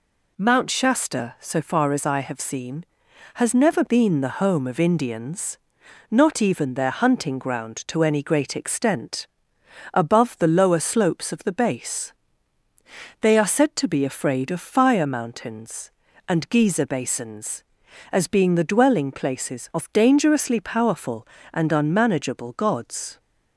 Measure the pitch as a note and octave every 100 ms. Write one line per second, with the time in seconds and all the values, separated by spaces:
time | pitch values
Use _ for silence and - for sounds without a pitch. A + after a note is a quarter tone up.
0 | _ _ _ - G#3 B3+ - - C4 B3+
1 | - B2+ B2+ - - E3 - E3+ D3 C#3+
2 | D#3 C#3 B2+ C#3 - C#3 B2 C#3+ - _
3 | _ _ - - A#3+ B3 D4+ F4 C4+ A#3+
4 | A3 D3+ C3 - G3 E3+ B2+ B2 E3+ E3+
5 | C3 A2+ A#2+ F3 - - _ _ - -
6 | _ A3 D#4 - G3+ F3 C#3 B2+ C3 -
7 | C#3+ B3+ D3+ C3 C3 A#2+ A2 A2 - D#3+
8 | D#3+ D3 C#3 D3+ C3+ - - - A#3 C#3
9 | - - - _ _ _ _ - - F#3
10 | D#3 A3 A#3+ - E3+ E3+ F#3+ E3+ - A#3
11 | F#3 - - D#3+ - F3+ A#3 A#2+ - -
12 | - _ _ _ _ _ _ _ _ -
13 | - _ A3 A3 G#3 - D4+ - A3 D3+
14 | C#3 - D#3 C3 C3+ F3+ - - C4 A3
15 | C#3+ B2 A#2 - B2+ A2 A2+ - - _
16 | _ _ - F3 C#3+ A#3+ G#3+ D#3+ C#3 C3
17 | B2 - A2+ G#2+ A2 - _ _ _ -
18 | - G3+ E3+ G3+ F#3 E3+ D#3+ G#3 C4+ G#3
19 | C#3 - D3 C3 - B2 - E3 - G#3
20 | A#3 C#4+ D4+ D4+ - A#3 - A3+ A#3 F3
21 | - A2+ - - - E3 D#3+ D#3 D3+ F#3+
22 | A#3 D#3+ - A#2+ A#2+ - G#3+ C3 - -
23 | - - _ _ _